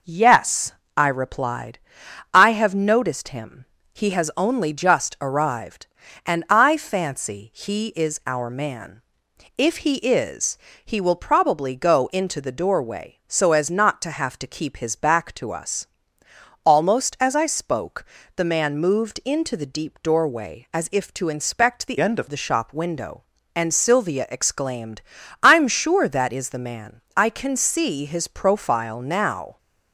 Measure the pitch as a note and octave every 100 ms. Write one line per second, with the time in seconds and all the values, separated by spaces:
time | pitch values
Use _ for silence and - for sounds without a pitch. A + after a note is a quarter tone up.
0 | - E3 A3+ F3 - - - _ _ -
1 | D3 C3 B2+ - B2 A#2+ A#2 - _ -
2 | - - - F3+ G#3+ G#3+ G#3+ G3 G3+ -
3 | G#3+ C#3 - C3 A2 - - _ _ -
4 | G#3 F#3 D#3 - G3 C4 D#3 D3 F3+ D#3
5 | - - C#3 C#3 D3+ A#2+ F#2 - - _
6 | - - - E3+ E3 G#3+ C4+ D#4 - F#3+
7 | D#3 C3 - G2+ A2 - - G#3 A3 -
8 | D#3+ D3+ - B2+ A#2+ B2+ D3 A#2+ G2+ G#2
9 | _ _ _ _ _ - D4 - D#4 C4+
10 | - G3 G2 C2+ - - - - - G#3+
11 | F3+ F3 - D#4 F4 D#3 C3+ C3 E3+ D3+
12 | B2+ F#3 F#3 - C3 B2+ F#3 F#3 A#2 G2
13 | - _ _ - F3+ D#3 D3+ F3+ G#3 -
14 | E3+ D3 C3 - - - C#3+ - A#2 -
15 | D3+ E3 - - A#2 E2 - - - _
16 | _ _ _ - - _ E3 D3+ E3+ A#3
17 | - - C4 C#4+ D#4 - - A#2 F2 -
18 | - - - - E3+ E3 D3+ D3 F3 G#3
19 | A3 - B3+ D4+ D#4+ G3 C#3 D3+ D#3 _
20 | D#3+ D#3+ D#3+ A#2 G2 D2+ _ E3 D#3+ G3+
21 | - - E3+ D3+ - - A#3+ - - B3
22 | F#3 A3 C3 C#3+ - A#2+ A2+ D3 F3 D3+
23 | F#2 - _ _ _ F3 E3 - - B3+
24 | F#3 C3+ - B2+ - - C3+ B2 A2+ G#2+
25 | _ - - - B3+ E4 C4+ - D#4 F#4+
26 | C4 C3 B2+ B2+ B2+ B2+ B2 A#2 G#2+ -
27 | _ - A3 - C4+ C4 - - D#4 C#3
28 | C#3+ E3+ - - G3 G#3 - A#2 A2+ A2+
29 | C3 F#3 F#3+ F#2+ D#2 - _ _ _